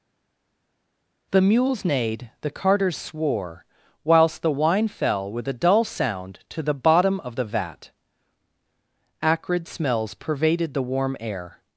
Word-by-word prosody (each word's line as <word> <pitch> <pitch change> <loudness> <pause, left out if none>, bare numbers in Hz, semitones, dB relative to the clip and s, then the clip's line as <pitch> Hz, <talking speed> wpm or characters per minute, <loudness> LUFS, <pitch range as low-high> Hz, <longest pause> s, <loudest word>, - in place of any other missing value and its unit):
The 190 - +5
mules 240 +3 +2
neighed, 120 -6 -1
the 150 - -4
carters 190 +1 +1
swore, 105 - -4 0.4
whilst 160 0 +5
the 160 - +2
wine 165 +10 +2
fell 100 - -2
with 120 +4 -6
a 135 -3 -4
dull 200 - +5
sound 95 - -4
to 160 - -6
the 150 0 0
bottom 175 +7 +4
of 125 -3 -10
the 125 - -1
vat. 105 -7 -5 1.3
Acrid 165 +2 0
smells 120 - -2
pervaded 160 +1 -1
the 135 - 0
warm 135 +1 -2
air. 95 -6 -8
150 Hz, 135 wpm, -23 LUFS, 115-175 Hz, 1.3 s, The